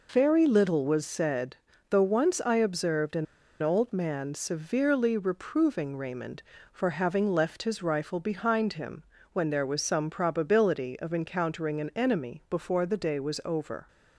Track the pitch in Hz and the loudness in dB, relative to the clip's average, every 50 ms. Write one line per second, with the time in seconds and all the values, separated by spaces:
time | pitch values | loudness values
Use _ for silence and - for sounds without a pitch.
0 | _ - - 247 269 302 311 330 330 294 226 208 202 180 170 151 131 143 156 156 | _ 2 2 4 6 6 6 6 6 6 6 4 4 4 2 0 2 2 0 0
1 | 151 - - - 165 151 139 123 127 127 - _ _ _ _ _ _ _ - 196 | 0 -4 -4 -2 -2 0 0 -2 -4 -6 -10 _ _ _ _ _ _ _ 4 4
2 | 196 190 208 226 285 370 - - - 240 233 226 226 208 180 160 - 170 160 151 | 4 4 2 2 2 2 2 0 -2 0 2 2 2 2 0 -2 0 0 2 0
3 | 151 151 - 165 156 - _ _ _ _ _ _ 151 151 175 208 247 - - 185 | 0 0 -2 -4 -4 -4 _ _ _ _ _ _ 0 2 4 2 2 0 -2 -2
4 | 175 160 147 139 135 143 147 - - - 180 160 156 - - 254 277 285 285 262 | -2 -2 -4 -4 -6 -6 -8 -8 -6 -6 -6 -6 -4 -4 -2 0 2 2 2 2
5 | 233 233 226 214 180 190 180 _ - - - 302 320 302 247 180 147 139 139 135 | 2 0 0 0 0 -2 -4 _ -10 -4 2 2 2 2 2 -2 -6 -4 -6 -6
6 | 135 127 127 123 113 117 123 - - - - - - - _ - 190 180 143 156 | -6 -6 -6 -8 -8 -8 -10 -14 -16 -20 -20 -20 -20 -20 _ -2 -2 -2 0 0
7 | 185 175 175 196 208 208 185 160 156 160 - - - 226 220 - 180 165 156 151 | -2 0 2 2 0 2 2 2 2 0 -2 -6 -6 -6 -6 -2 -2 -2 0 -2
8 | 156 - 190 175 165 214 202 175 - 226 226 220 220 208 - 156 139 - - 147 | -2 -4 -6 -4 -4 -4 -6 -2 0 0 0 2 0 -2 -2 -6 -8 -8 -10 -12
9 | - _ _ - - _ _ 196 165 156 147 143 139 131 143 147 - - 185 156 | -16 _ _ -20 -20 _ _ 0 0 2 0 0 0 -2 -2 -4 -2 0 0 0
10 | 151 156 - - 180 165 156 165 160 147 208 226 220 190 160 - 127 127 127 - | 0 -2 -2 -2 -2 0 0 -2 0 2 4 4 4 4 2 -2 -4 -8 -8 -8
11 | - 160 170 170 160 - - 185 170 160 156 - 160 151 151 151 151 151 _ 220 | -6 -4 -4 -4 -4 -4 -2 -2 -2 -2 -2 -4 -4 -4 -2 -4 -4 -6 _ -2
12 | 247 262 233 170 127 120 143 156 _ _ 190 165 - - 180 180 175 175 214 185 | 0 0 0 0 -2 -6 -12 -16 _ _ -6 -6 -2 -2 0 0 0 0 -2 -2
13 | - 160 147 143 135 151 151 - - - 165 156 147 - 113 - - _ _ _ | -2 -2 -2 -2 -4 -4 -6 -6 -4 -4 -4 -4 -4 -6 -10 -12 -12 _ _ _
14 | _ _ _ | _ _ _